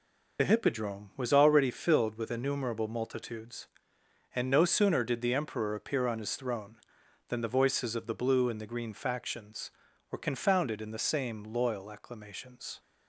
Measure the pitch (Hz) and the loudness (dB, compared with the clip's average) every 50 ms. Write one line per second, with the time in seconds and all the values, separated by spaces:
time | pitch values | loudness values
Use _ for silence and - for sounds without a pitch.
0 | _ _ _ _ _ _ _ - 131 127 214 233 - 180 127 110 107 101 98 101 | _ _ _ _ _ _ _ 0 4 4 4 4 4 0 0 2 -4 -4 -6 -8
1 | 104 98 _ - 127 110 143 139 143 151 147 147 139 127 - - - - 160 135 | -14 -14 _ -6 0 4 6 8 8 8 8 6 4 4 -2 -2 2 2 4 4
2 | 113 110 107 110 113 - 120 113 123 139 143 143 135 123 113 107 113 107 113 117 | 4 0 -2 -4 -6 -4 -4 -4 -4 -4 -2 -2 -2 -2 -2 -2 -2 -2 -2 -4
3 | 113 - - 117 - - 117 113 113 117 - - - _ _ _ _ _ _ _ | -6 -4 -6 -10 -8 -8 -10 -10 -10 -12 -16 -18 -18 _ _ _ _ _ _ _
4 | _ _ _ _ _ _ - 127 123 131 135 143 180 - - - 208 202 175 135 | _ _ _ _ _ _ -4 -4 0 4 6 6 6 4 4 2 4 4 4 2
5 | 117 113 120 117 117 120 123 139 151 - - 127 110 104 107 101 _ - 143 135 | 2 0 -2 0 0 0 0 0 -2 -2 -4 -2 -2 -2 -2 -6 _ -4 -2 0
6 | 127 123 117 113 107 - - - 135 127 120 110 104 104 113 - _ _ _ _ | 0 0 -2 -2 -4 -6 -8 -6 -4 -4 -4 -4 -6 -12 -18 -20 _ _ _ _
7 | _ _ _ _ _ _ 127 120 117 107 117 131 135 135 - - - 113 107 117 | _ _ _ _ _ _ -4 -4 -2 0 2 4 4 4 2 -2 -4 -4 -4 -4
8 | 104 107 110 - 120 131 135 127 127 123 113 107 110 104 117 120 117 113 104 - | -4 -4 -6 -2 0 2 2 2 2 0 -2 -6 -8 -8 -6 -6 -6 -6 -10 -6
9 | - 131 123 123 - - - 120 104 104 110 - - - _ _ _ _ _ _ | -4 -4 -4 -4 -6 -8 -10 -10 -12 -14 -14 -14 -14 -14 _ _ _ _ _ _
10 | _ _ - - - 156 135 - - 196 190 185 160 117 110 104 107 107 110 110 | _ _ -12 -6 -4 -4 -4 0 2 2 4 4 2 0 -2 -4 -6 -8 -6 -6
11 | - - - 147 131 120 110 107 104 107 110 120 123 120 110 98 95 107 104 - | -4 -2 -2 -2 -2 -4 -6 -6 -8 -4 -2 0 0 0 0 -4 -8 -12 -14 -14
12 | - - 123 110 104 104 101 - - 123 123 120 - - - - _ _ _ _ | -12 -14 -14 -12 -12 -12 -14 -14 -14 -16 -18 _ -14 -14 -14 -14 _ _ _ _
13 | _ | _